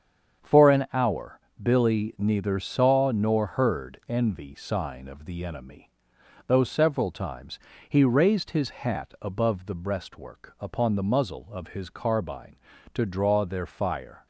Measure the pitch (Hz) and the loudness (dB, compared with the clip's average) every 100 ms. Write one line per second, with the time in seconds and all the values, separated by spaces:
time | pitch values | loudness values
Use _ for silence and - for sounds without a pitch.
0 | _ _ _ _ - 147 147 139 131 131 | _ _ _ _ 4 8 8 6 0 0
1 | 120 71 58 - _ - 104 127 117 110 | 0 0 -8 -18 _ -4 2 4 4 2
2 | 107 - 104 104 98 98 - - 127 135 | -2 -2 0 2 0 -2 -4 2 4 4
3 | 135 110 107 110 104 - 127 78 65 - | 2 0 2 2 0 0 0 0 -8 -16
4 | - 120 117 90 71 69 - 104 78 64 | -6 -2 -2 -2 -10 -14 -6 -4 -4 -8
5 | 67 71 78 85 87 73 65 71 _ _ | -14 -14 -10 -6 -6 -8 -14 -20 _ _
6 | _ _ _ - - 131 127 - 156 135 | _ _ _ -20 0 2 2 2 0 2
7 | 98 - 87 62 69 - - - - 143 | -4 -4 -8 -8 -14 -20 -20 -20 0 4
8 | 131 123 185 214 - 156 135 - 123 87 | 6 6 4 2 -2 -4 -4 -4 -4 -4
9 | 65 - 104 98 113 95 92 90 92 98 | -8 -10 -8 0 0 0 -6 -8 -4 -6
10 | - - 62 - - _ 101 - 120 104 | -6 -16 -16 -16 -20 _ -10 -2 0 0
11 | 98 131 104 67 80 101 82 101 90 - | 0 0 -2 -8 -10 -12 -10 -10 -10 -4
12 | 120 110 80 67 - - _ - - - | 0 0 -2 -10 -12 -20 _ -20 -10 -4
13 | 107 90 101 104 95 92 87 - 95 73 | -2 0 2 2 0 -4 -6 -4 -4 -4
14 | 62 - | -8 -18